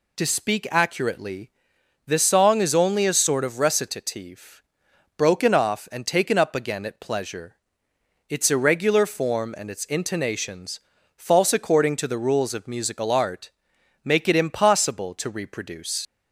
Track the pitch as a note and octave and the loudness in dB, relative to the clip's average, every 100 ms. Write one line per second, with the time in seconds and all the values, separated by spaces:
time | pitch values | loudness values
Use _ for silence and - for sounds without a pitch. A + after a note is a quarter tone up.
0 | _ - E3 - - G#3+ - E3 E3+ - | _ -6 -4 -2 -2 -2 0 0 0 0
1 | B2 F2+ G2+ F#2+ A2 _ _ _ _ _ | -4 -4 -10 -10 -14 _ _ _ _ _
2 | - D#3 - F#3+ G3 A3 F3 D#3 F#3 G#3 | -4 0 4 6 6 4 2 2 2 2
3 | G3 F3 - C3+ C3 A#2 D3+ - B2+ G#2+ | 0 2 0 0 -2 0 0 0 -4 -8
4 | - G#2+ F2+ F2 - - _ _ _ _ | -10 -10 -14 -18 -20 -20 _ _ _ _
5 | _ - D3+ F3+ A#3+ E3+ A2 G#2+ - B2 | _ 2 2 4 4 4 2 -2 -8 -10
6 | B2 F3 F#3 G3+ D#3 C3+ A2+ G2+ G#2 _ | -2 -2 2 2 2 0 -6 -6 -8 _
7 | - G#2+ F#2 F#2 E2+ _ _ _ _ _ | -6 -6 -6 -12 -14 _ _ _ _ _
8 | _ _ _ D3 - C#3 C#3 E3 G#3 G#3 | _ _ _ -2 0 4 4 4 2 2
9 | G3+ - B2+ A2+ A2+ - G#2 G2+ - D3+ | 2 -2 -2 -2 -4 -10 -12 -10 -6 -4
10 | F3+ F3+ B2+ G#2+ - F2+ F2+ - _ _ | -4 -4 -2 -4 -8 -10 -14 -14 _ _
11 | _ _ - F3 F#3+ A3+ - D#3 D3+ D3 | _ _ 4 4 4 0 2 2 4 -2
12 | C#3 A#2+ B2 C#3 B2+ A2+ A2 A#2+ A2+ A2+ | -4 -4 0 0 0 -6 -8 -6 -6 -4
13 | A2 B2+ G#2+ F#2 - _ _ _ _ _ | 0 2 0 -4 -16 _ _ _ _ _
14 | C3+ D#3 F#3 D#3+ D#3+ - G#3 G3+ - G#2+ | 0 2 4 2 2 2 4 4 0 -4
15 | F#2+ F2+ B2+ G#2+ G2 - G2 E2 E2 - | -10 -8 -8 -8 -10 -12 -12 -12 -8 -8
16 | - _ _ | -10 _ _